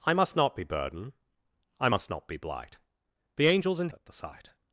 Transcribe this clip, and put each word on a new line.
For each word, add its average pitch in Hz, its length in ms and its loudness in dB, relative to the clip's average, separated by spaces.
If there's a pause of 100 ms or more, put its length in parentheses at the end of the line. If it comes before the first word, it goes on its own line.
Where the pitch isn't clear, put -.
I 160 100 2
must 185 220 2
not 147 200 2
be 92 80 -6
Burden, 82 500 -6 (680)
I 131 100 2
must 107 220 2
not 78 200 -8
be 78 80 -8
Blight, 67 420 -10 (580)
The 143 100 4
angels 180 340 2
in 175 120 -2
at - 120 -20
the - 80 -18
sight. - 420 -12 (180)